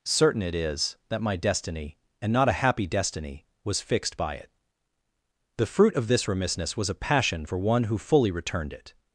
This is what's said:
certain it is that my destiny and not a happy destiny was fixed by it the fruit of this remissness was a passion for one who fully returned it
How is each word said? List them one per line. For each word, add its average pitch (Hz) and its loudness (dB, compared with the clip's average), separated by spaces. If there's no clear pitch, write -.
certain 139 2
it 87 -2
is 78 -2
that 110 -4
my 107 0
destiny 85 -4
and 107 0
not 127 4
a 104 0
happy 120 2
destiny 78 -4
was 101 -2
fixed - -2
by 76 -4
it - -18
the 110 2
fruit 214 6
of 117 -2
this 120 2
remissness 92 -2
was 101 -2
a 95 -2
passion 92 0
for 90 -4
one 113 2
who 107 0
fully 120 4
returned 82 -4
it - -18